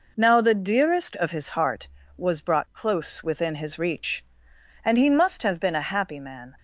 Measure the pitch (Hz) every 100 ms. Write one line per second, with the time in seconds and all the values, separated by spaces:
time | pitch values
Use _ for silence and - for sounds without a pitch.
0 | _ - 226 233 226 208 185 233 311 349
1 | - - 165 160 - - 147 113 - -
2 | - - 180 160 - 156 - - 214 185
3 | 147 - 160 151 165 151 156 - 170 143
4 | - - _ _ - - - - 220 233
5 | 285 285 370 - 214 170 185 160 147 196
6 | 190 143 139 131 123 -